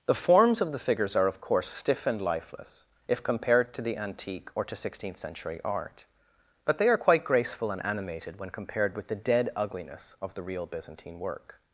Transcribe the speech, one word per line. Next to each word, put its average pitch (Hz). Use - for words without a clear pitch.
The -
forms 220
of 170
the 135
figures 107
are 95
of 95
course 92
stiff -
and 110
lifeless, -
if -
compared 123
to 139
the 113
antique 98
or 107
to -
sixteenth 95
century 80
art; 92
but 151
they 214
are 233
quite 170
graceful 120
and 95
animated 95
when 95
compared 101
with 101
the 110
dead 120
ugliness 92
of 95
the 95
real 90
Byzantine 82
work. -